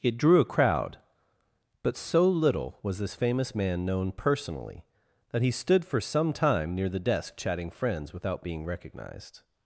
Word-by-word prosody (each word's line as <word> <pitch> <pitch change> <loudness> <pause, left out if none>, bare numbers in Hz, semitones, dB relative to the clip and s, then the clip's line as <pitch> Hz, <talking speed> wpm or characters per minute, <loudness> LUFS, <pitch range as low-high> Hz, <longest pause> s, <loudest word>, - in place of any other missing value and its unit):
It 120 -3 0
drew 165 +7 +7
a 145 - +5
crowd, - - +1 0.9
but - - 0
so 170 +2 +4
little 165 -5 +1
was 100 -3 -4
this 100 -2 -4
famous 125 +1 -1
man 95 -4 -2
known 95 0 -1
personally 105 - -3 0.4
that 120 - -2
he 125 0 +3
stood 165 +9 +3
for 185 - -1
some 155 +1 +1
time 110 - +1
near 95 +1 -2
the 95 +1 -4
desk 90 - -2
chatting 85 -1 -4
friends 75 -3 -4
without - - -6
being 80 -3 -7
recognized. 90 0 -11
110 Hz, 170 wpm, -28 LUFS, 90-145 Hz, 0.9 s, drew